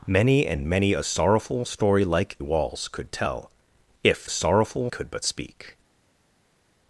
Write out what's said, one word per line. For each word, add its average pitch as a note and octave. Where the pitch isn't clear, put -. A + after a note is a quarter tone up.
Many A#2+
and D2
many G2
a D2+
sorrowful G#2+
story G2+
like F2
walls D2
could -
tell -
if -
sorrowful G#2+
could -
but -
speak. -